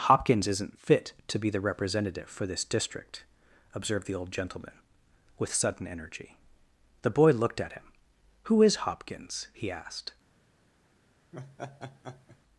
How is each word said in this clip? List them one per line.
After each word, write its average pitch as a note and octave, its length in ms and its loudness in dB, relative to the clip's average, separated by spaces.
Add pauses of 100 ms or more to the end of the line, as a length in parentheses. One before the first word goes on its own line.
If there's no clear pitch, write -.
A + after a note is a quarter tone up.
"Hopkins B2 420 6
isn't G2+ 340 -4
fit - 320 2 (140)
to - 100 -4
be G#2+ 140 0
the G2 100 -2
Representative G2 640 -2
for - 200 -6
this F2+ 160 -6
district," - 600 -6 (520)
observed G2+ 320 -4
the G2 80 -4
old F2+ 160 -8
gentleman, F2+ 420 -8 (640)
with - 160 -4
sudden G2 320 -2
energy. - 540 -14 (640)
The A#2 80 2
boy D3+ 220 8
looked A#2 280 0
at F2+ 120 -8
him. - 180 -18 (540)
"Who A3 180 6
is G#3 140 6
Hopkins?" - 760 -8
he G#2 160 -8
asked. - 440 -12 (2500)